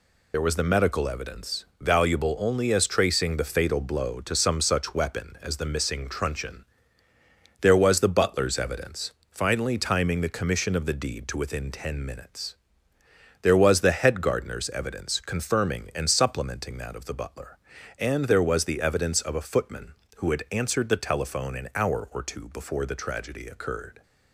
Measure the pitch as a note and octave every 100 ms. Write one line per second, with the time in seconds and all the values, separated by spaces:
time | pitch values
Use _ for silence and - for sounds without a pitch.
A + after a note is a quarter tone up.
0 | _ _ _ D#2 D#2+ D#2 E2 G2 F#2+ E2
1 | C#2 B1 C2 - - - - _ D2 E2+
2 | F2 E2 D#2 D2+ G#2 B2 B2 G#2 - -
3 | F#2+ - E2+ D#2+ D2 - E2+ C#2+ C2+ D2
4 | B1+ A#1+ - D#2 - D#2+ - D2 - D#2+
5 | D2 - - - D2+ D#2+ D#2+ D2 - C#2
6 | C2+ - D#2 D#2 C2 B1+ - _ _ _
7 | _ _ _ _ _ _ F#2+ F#2 F#2+ F#2
8 | G2+ F2+ - - C2 B1+ B1 B1 - -
9 | - _ _ - F#2+ A2+ A#2+ A#2 - F#2
10 | F2 F2 E2+ - E2+ F2+ - F2+ D#2 C#2+
11 | C#2 A#1 C2 D2 C#2+ D2 C#2 - D#2 D2
12 | C2 A#1+ - - - - _ _ _ _
13 | _ _ - _ F2+ F#2 G2 F#2 F#2 -
14 | C3 G#2 D#2 B1 B1 A#1+ - B1 C2+ G1+
15 | G1+ - - F2+ - A2 G2 A#1+ A1 E2+
16 | D#2 - B2+ - C2+ A#1+ - B1 A#1+ A#1
17 | - B1+ A#1 - - - _ - - -
18 | A#2 C#3+ C3 G2 E2+ E2 E2 D#2 D#2+ E2
19 | E2+ E2 D2+ D2+ - B2+ - - - -
20 | _ - F2 D2+ - A2 A#2+ - A2+ G#2+
21 | - D2 C2 C2+ C2+ B1+ C2 - G#2 B1+
22 | - B1+ - - A#1+ B1+ - C#2+ C2+ -
23 | - A#1 A1+ - A#1 - - A#1 - -
24 | _ _ _